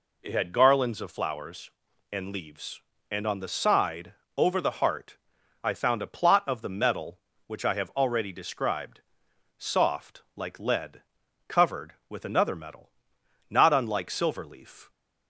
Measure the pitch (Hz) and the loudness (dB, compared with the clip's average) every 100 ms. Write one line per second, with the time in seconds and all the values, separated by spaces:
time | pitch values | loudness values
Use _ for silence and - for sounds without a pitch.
0 | _ _ - 107 87 110 131 139 123 110 | _ _ -4 -4 -2 6 6 6 2 -4
1 | 101 - 82 76 76 90 - _ _ _ | -8 -4 -4 -4 -10 -12 -18 _ _ _
2 | _ 101 95 98 78 76 - - _ _ | _ -8 -6 -8 -10 -14 -14 -14 _ _
3 | _ 104 107 101 92 - 214 175 90 82 | _ -4 -2 -4 -6 -2 2 4 2 -4
4 | 90 - _ - 175 180 135 - 120 76 | -14 -20 _ 0 2 2 -2 0 -2 -2
5 | - - _ _ _ _ 113 101 131 113 | -12 -20 _ _ _ _ -4 0 0 0
6 | 98 - 175 196 - 120 107 95 123 90 | -4 2 4 4 2 -4 -4 0 0 0
7 | 80 87 _ _ _ 107 113 101 92 - | -6 -14 _ _ _ -2 -2 0 -2 0
8 | 135 117 104 92 - - 131 78 67 - | 0 0 -4 -8 -12 -4 -2 -2 -6 -16
9 | _ _ _ _ _ _ - 185 123 73 | _ _ _ _ _ _ -4 2 2 0
10 | - - _ - 92 - 110 110 76 64 | -10 -20 _ -10 -8 -6 -2 -2 -2 -16
11 | _ _ _ _ _ - 170 85 78 _ | _ _ _ _ _ 2 2 0 -12 _
12 | _ 104 101 123 - 87 78 - _ _ | _ -10 -2 0 0 -4 -10 -16 _ _
13 | _ _ _ _ _ 113 160 143 117 101 | _ _ _ _ _ 4 6 6 2 -2
14 | 90 - 170 107 76 69 65 - - _ | -4 -2 -2 -2 -12 -16 -20 -20 -20 _
15 | _ _ | _ _